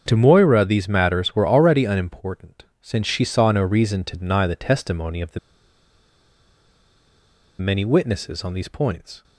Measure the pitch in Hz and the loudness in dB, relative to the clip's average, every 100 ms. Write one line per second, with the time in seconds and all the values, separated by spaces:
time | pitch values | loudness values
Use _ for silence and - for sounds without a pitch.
0 | - 113 123 185 185 113 98 104 92 101 | 0 4 6 6 6 4 2 0 0 0
1 | 90 90 90 - 95 127 170 139 117 98 | 2 0 -2 -2 2 4 4 2 0 -2
2 | 90 - 95 90 85 - _ _ - 113 | -4 -8 -12 -12 -18 -20 _ _ -6 -4
3 | 101 - 127 - 110 104 92 107 113 98 | -4 -4 -2 2 2 2 2 0 0 -2
4 | 90 87 90 98 92 87 - 135 - 85 | -6 -8 -2 0 0 -4 -2 -2 -2 -6
5 | 82 85 85 - _ _ _ _ _ _ | -6 -8 -8 -10 _ _ _ _ _ _
6 | _ _ _ _ _ _ _ _ _ _ | _ _ _ _ _ _ _ _ _ _
7 | _ _ _ _ _ - 95 98 104 156 | _ _ _ _ _ -8 -4 -2 0 0
8 | 131 101 - 87 90 92 - - 139 82 | 0 -6 -6 -10 -8 -8 -10 -4 -4 -4
9 | - - _ | -12 -20 _